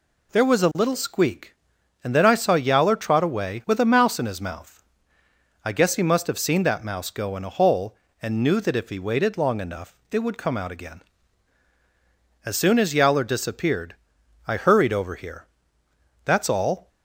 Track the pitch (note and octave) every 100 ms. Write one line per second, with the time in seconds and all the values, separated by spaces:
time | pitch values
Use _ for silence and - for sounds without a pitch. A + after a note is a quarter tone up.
0 | _ _ _ G#3 C4 A#3+ F3+ D#3+ A#3+ B3+
1 | - - D3+ - - _ _ _ _ _
2 | B2+ C3 G#3 A3+ - E3+ B2+ C3+ E3+ A3
3 | - D#3 E3+ A2+ F#2+ A2 - A3 A3+ B3
4 | B3 - A#2 F#2 F#2+ D#2+ - _ _ _
5 | _ _ _ _ _ _ A2 G#2 F3+ -
6 | E3+ E3+ - A#2 - E3+ D#3+ G#2+ G#2+ F#2+
7 | - - G2+ F#2+ F#2+ - F#3 G#2 G#2 _
8 | _ _ A2+ A2 B2+ G#3+ F#3 B2+ - G2
9 | F#2+ A#2+ G#3 G3+ C#3+ A2 F2 E2+ F2 _
10 | _ A3 A#3 G#3 D#3+ A#2 - F#2 E2+ D#2+
11 | _ _ _ _ _ _ _ _ _ _
12 | _ _ _ _ - - F3 A#3+ F#3+ D3
13 | C#3 C#3+ A#2+ B2 - - E3+ G#2 E2+ -
14 | _ _ _ _ - A2+ - G#3+ C3 G#2
15 | F#2 E2+ F2 D#2+ _ _ _ _ _ _
16 | _ _ - F#3+ - G#2 G#2+ F#3 _ _